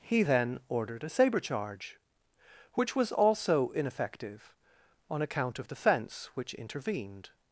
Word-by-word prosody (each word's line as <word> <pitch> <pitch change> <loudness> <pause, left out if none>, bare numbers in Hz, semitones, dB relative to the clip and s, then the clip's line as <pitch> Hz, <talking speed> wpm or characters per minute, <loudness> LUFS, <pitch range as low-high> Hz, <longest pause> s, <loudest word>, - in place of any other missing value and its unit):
He 230 -2 +4
then 125 - +3
ordered 115 +1 -3
a 155 - -6
sabre 255 +1 +5
charge, 105 - -6 0.7
which 250 +1 0
was 250 -4 +2
also 210 - +4
ineffective, 115 -7 -5 0.6
on 150 - -3
account 125 -5 -2
of - - -9
the - - -9
fence - - +1
which - - -6
intervened. 110 - -7
140 Hz, 135 wpm, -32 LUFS, -, 0.7 s, sabre